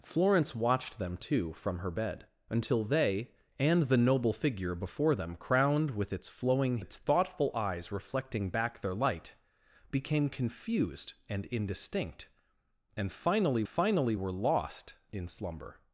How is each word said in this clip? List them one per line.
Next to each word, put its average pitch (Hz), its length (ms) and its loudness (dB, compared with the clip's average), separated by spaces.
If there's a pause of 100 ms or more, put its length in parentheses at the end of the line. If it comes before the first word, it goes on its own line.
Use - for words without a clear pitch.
Florence 180 540 2
watched 120 420 0
them 90 180 -4
too 90 380 0
from 90 260 -4
her 90 120 -4
bed, 101 360 -4 (220)
until 113 340 0
they, 113 480 0 (280)
and 160 240 4
the 127 140 6
noble 120 360 4
figure 92 420 -2
before 135 400 0
them, 85 200 -6
crowned 143 560 2
with 104 200 -2
its - 180 -6
flowing 127 500 0
its - 180 -10
thoughtful 151 580 0
eyes 95 380 -2
reflecting 101 560 -4
back 113 320 -2
their 92 140 -2
light, 107 400 -4 (560)
became 143 380 0
confused 123 840 -2 (160)
and 98 180 -4
indistinct, 107 840 -4 (680)
and 98 160 -2
finally 170 520 2
finally 165 500 2
were 95 180 -2
lost 101 680 -2 (140)
in 90 160 -6
slumber. 82 520 -10 (140)